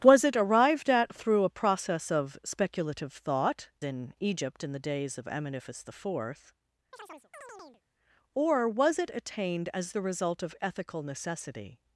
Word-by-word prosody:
Was 270 +2 +12
it 290 -3 +4
arrived 240 +8 +6
at 240 -2 +5
through 215 -3 +3
a 185 - +4
process 190 -5 0
of 145 -4 0
speculative 160 -7 -3
thought, 135 -2 -1
in 125 -3 -7
Egypt 175 -9 -3
in 145 -3 -6
the 140 - -6
days 140 -2 -4
of 125 - -12
Amenophis 135 -4 -7
the - - -16
Fourth, 200 -2 -7 1.8
or 280 -4 +3
was 275 +9 +3
it 355 -1 -1
attained 180 -7 -4
as 180 -1 -4
the 210 - -2
result 180 -2 -2
of 175 -2 -6
'ethical 180 -4 -5
necessity 140 - -8
180 Hz, 145 wpm, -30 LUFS, 145-220 Hz, 1.8 s, Was